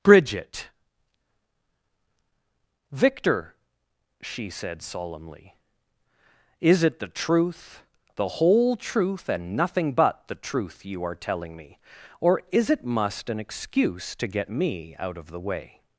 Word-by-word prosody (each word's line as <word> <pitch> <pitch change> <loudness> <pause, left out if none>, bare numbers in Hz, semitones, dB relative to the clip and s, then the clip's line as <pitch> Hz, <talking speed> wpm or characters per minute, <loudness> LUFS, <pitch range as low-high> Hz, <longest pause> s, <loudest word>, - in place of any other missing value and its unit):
"Bridget 195 -9 +7 2.2
Victor," - - +2 0.6
she - - -7
said - - -8
solemnly, 80 -3 -10 1.0
"is 170 +1 +6
it 160 - +3
the - - -6
truth, 170 +1 -1 0.3
the - - -1
whole 225 +10 +5
truth, 195 -5 -2
and 85 +3 -3
nothing 170 -2 +1
but - - +3
the - - -7
truth - - -5
you 95 -2 -8
are 85 0 -3
telling 85 0 -6
me, 80 -3 -18 0.4
or 175 +3 +4
is 235 - +3
it 310 - +2
must 110 -2 -2
an 110 -2 -3
excuse 95 -3 -2
to 120 - -3
get 100 0 -4
me 110 - -3
out 90 -2 -6
of 80 -1 -15
the 85 - -9
way? 100 +2 -7
115 Hz, 130 wpm, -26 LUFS, -, 2.2 s, Bridget